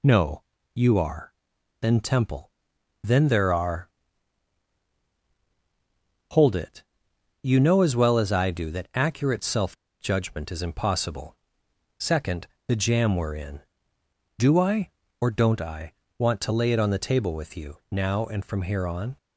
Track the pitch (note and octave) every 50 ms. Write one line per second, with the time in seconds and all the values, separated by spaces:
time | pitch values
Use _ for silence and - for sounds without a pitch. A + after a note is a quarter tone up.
0 | - C#3 B2 G2 E2 C#2+ C#2 - _ _ _ _ _ _ _ A#2+ A#2+ B2 A2 F#2+
1 | D#2+ D2+ D2+ E2 - - _ _ _ _ _ _ _ _ _ _ - A2+ A#2 A2+
2 | - - C3+ B2+ A2+ - - - - _ _ _ _ _ _ _ _ _ _ _
3 | - G2+ A#2+ C#3 D#3 D3 B2 G#2 G2 F#2 F2 E2+ F2 F2 E2+ F2 F2 _ _ _
4 | _ _ _ _ _ _ _ _ _ _ _ _ _ _ _ _ _ _ _ _
5 | _ _ _ _ _ _ _ _ _ _ _ _ _ _ _ _ _ _ _ _
6 | _ _ _ _ _ _ - D#3+ D3+ B2+ G2 F2+ - - _ - _ _ _ _
7 | _ _ _ _ _ _ _ _ - C3 C3 C3 C3 D#3 F#3 G3 F#3 D#3 A#2+ A#2+
8 | A#2+ A#2+ A#2+ A#2 G#2+ F#2+ G2+ F#2 F#2 F#2+ F2 E2+ E2 D#2 D#2 F#2 F2+ _ - B2
9 | C#3 E3 - - C#3+ C#3 A#2+ G#2+ - - - A#2 G2 - - _ _ _ _ _
10 | - - G2 F#2+ F#2+ - - - D2+ - F2+ D#2+ F2 E2+ D#2+ - - G2+ F2+ -
11 | - - C#2 C#2 C#2+ - _ _ _ _ _ _ _ _ _ _ _ _ _ _
12 | - - E3+ D3 - - F2+ E2+ - _ _ _ _ - A#2+ G#2+ G2+ A#2 A#2 A#2
13 | A#2 A2 F#2+ F2 D#2+ D#2 D2+ D2+ D2 C#2+ D2 D2 _ _ _ _ _ _ _ _
14 | _ _ _ _ _ _ _ - A#2 C#3 D#3 F3 F3+ F#3+ G#3+ A3 F3+ - _ _
15 | _ _ _ _ B2 B2 A2 - A#2 A2+ A2+ - E2 D#2+ D#2+ D#2 D#2+ E2 _ _
16 | _ _ _ _ A#2+ A#2 A#2 G2+ - - A2 A2+ A#2+ A#2+ A#2+ A2 G#2+ G#2 G2 F#2+
17 | - - C3 C3 G#2+ F2+ D#2+ D#2 D2+ - - F2 D2+ D2+ D2 _ _ _ F#2+ G2
18 | F#2+ F#2+ G2 G#2 A2+ - G#2+ G2+ F#2+ - - G2 F2 F#2 G#2 G2 F2+ F2 E2+ F2
19 | G2 B2 C3+ _ _ _ _